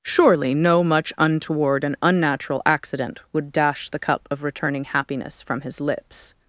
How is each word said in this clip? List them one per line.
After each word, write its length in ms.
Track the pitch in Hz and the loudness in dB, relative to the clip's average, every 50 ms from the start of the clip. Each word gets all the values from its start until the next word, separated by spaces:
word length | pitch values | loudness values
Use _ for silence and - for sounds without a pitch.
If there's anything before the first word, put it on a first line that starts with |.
| _ | _
Surely, 500 | - - - 349 262 180 147 143 131 135 | 0 2 6 6 6 6 4 2 0 2
no 300 | 147 165 175 170 175 175 | 2 4 4 4 4 4
much 300 | 165 156 156 160 - - | 4 2 2 0 -2 0
untoward 680 | - 156 160 156 156 - - 160 151 151 139 139 139 147 | 2 2 2 2 0 -2 -2 -2 0 2 2 0 0 0
and 120 | 143 143 _ | -4 -4 _
unnatural 600 | - 170 180 180 165 147 139 131 - - 143 131 - | 2 2 4 4 2 0 0 -2 -4 -6 -6 0 2
accident 540 | - 156 143 - - - 135 127 95 - - _ _ | 2 0 0 -2 -8 -6 -6 -6 -6 -6 -12 _ _
would 200 | - 156 147 143 | -6 -4 -4 -2
dash 380 | - 156 151 147 139 - - - | 0 2 2 2 0 -2 -10 -10
the 100 | - 151 | -10 -6
cup 280 | - - 143 - _ - | -2 -2 -2 -2 _ -8
of 120 | 143 143 | -8 -4
returning 440 | 147 147 - - - 151 143 135 135 | -4 -6 -6 -4 -4 -4 -2 -4 -6
happiness 560 | - - 143 135 - 139 127 - - - - | -2 -4 -4 -2 -2 -6 -8 -8 -10 -14 -18
from 200 | - - 120 127 | -8 -6 -6 -6
his 180 | 135 127 131 - | -6 -10 -8 -6
lips. 540 | 147 147 127 - _ _ - - - - _ _ _ | -4 -4 -4 -4 _ _ -18 -18 -18 -18 _ _ _